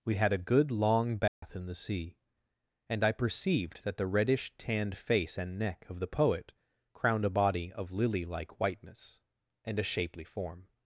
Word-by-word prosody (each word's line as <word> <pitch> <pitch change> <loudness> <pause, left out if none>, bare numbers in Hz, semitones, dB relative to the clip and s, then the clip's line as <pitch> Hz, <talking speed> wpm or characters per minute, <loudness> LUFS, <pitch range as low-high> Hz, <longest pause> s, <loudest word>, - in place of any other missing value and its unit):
We 110 -2 0
had 100 0 +4
a 100 - +1
good 130 +10 +4
long 115 +1 +3
bath 105 -1 -2
in 90 -1 -7
the 90 - -7
sea, 90 -2 -6 0.7
and 110 -2 0
I 110 - +7
perceived 120 - -1
that 100 - -4
the 95 - 0
reddish 105 +7 +2
tanned 105 -4 -2
face 100 -9 +1
and 90 +1 -5
neck 105 -5 -3
of 90 -1 -9
the 90 - -2
poet - - +1 0.4
crowned 110 -2 +2
a - - +4
body 95 -3 +2
of 95 -3 -8
lily 100 -3 +1
like 85 -2 -8
whiteness - - -4 0.4
and 110 - -5
a 105 - +2
shapely 85 -4 -2
form. 90 +1 -9
100 Hz, 180 wpm, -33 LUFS, 90-110 Hz, 0.7 s, I